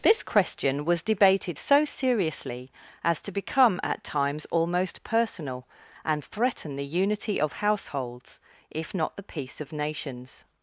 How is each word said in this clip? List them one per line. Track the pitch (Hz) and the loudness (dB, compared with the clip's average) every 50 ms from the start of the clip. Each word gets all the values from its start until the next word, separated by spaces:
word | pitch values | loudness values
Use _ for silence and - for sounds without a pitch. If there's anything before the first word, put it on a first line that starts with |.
| - | 4
This | 320 440 - - | 4 2 2 0
question | - - 208 180 - - - - 135 135 143 143 | 2 2 2 2 2 -2 0 0 0 0 2 2
was | 160 175 170 - | 2 2 2 2
debated | - 185 185 208 190 190 190 - - 170 | -2 4 6 6 6 6 4 0 -4 -4
so | - - - 277 294 302 | -4 2 4 4 4 4
seriously | - - - 269 262 247 220 175 156 - - - 135 120 123 127 131 _ - - - - _ - | 2 -2 0 2 2 2 2 2 0 -2 -2 -4 -6 -6 -6 -10 -12 _ -20 -20 -20 -18 _ 0
as | 170 165 - - | 0 0 0 -2
to | 214 175 | -4 -4
become | 196 - - - 269 262 220 180 175 - | -4 -6 0 4 6 6 6 6 2 -2
at | 147 - - - | -2 -4 -4 -6
times | - - 147 139 139 143 151 - | -4 0 0 0 0 0 -4 -4
almost | - - 165 165 170 175 180 190 185 - - _ | 0 0 2 2 2 2 0 0 -2 -4 -12 _
personal | - 226 226 233 220 - - 156 135 127 127 - _ - - - - - - - | 0 0 0 0 0 -2 -6 -6 -6 -6 -6 -10 _ -20 -20 -20 -20 -20 -8 -2
and | - 156 151 - | -2 -2 -2 -2
threaten | - - 208 233 262 247 - - 156 139 | -8 -2 0 0 0 0 -2 -6 -6 -4
the | 139 143 | -4 -4
unity | 139 151 175 190 202 208 202 - - 196 - | -2 0 0 2 2 0 -2 -2 -2 0 0
of | 151 147 - | -2 -2 -2
households | - 214 208 214 202 - - - 139 127 120 120 123 _ - - - _ _ - - _ _ | -2 0 0 0 0 -2 -4 -4 -4 -4 -4 -8 -10 _ -16 -16 -16 _ _ -20 -20 _ _
if | - 160 160 - - | -6 -6 -6 -4 -2
not | 180 160 - _ | -2 -2 -2 _
the | - 196 | -10 -14
peace | - - 160 131 131 - - | -6 -6 -6 -6 -6 -6 -10
of | 147 - 160 | -8 -6 -4
nations. | 151 147 151 151 - - 143 123 123 127 - - - - _ _ _ | -4 -2 -2 -4 -4 -6 -6 -6 -8 -8 -8 -8 -8 -10 _ _ _